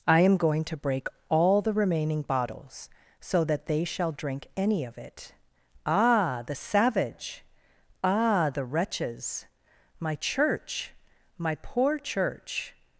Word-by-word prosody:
I 165 0 +8
am 190 +1 +7
going 160 -2 +2
to 160 0 -6
break 135 -2 -2 0.2
all 180 +6 +5
the 220 0 0
remaining 160 -7 +1
bottles, 125 -5 -4 0.3
so 175 -3 +1
that 155 -2 -2
they 155 +1 +1
shall 170 0 -2
drink 140 -1 -6
any 195 -4 +1
of 120 -2 -11
it.... - - -14 0.5
Ah! 200 - +4
the 145 - -5
savage! 220 - 0 0.6
Ah! 195 -4 +3
the 140 - -2
wretches!... 140 - -3 0.5
My 155 -2 -2
church!... 290 - -1 0.4
My 160 -2 -1
poor 275 - 0
church!..." 285 0 -3
165 Hz, 130 wpm, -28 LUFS, 150-205 Hz, 0.6 s, I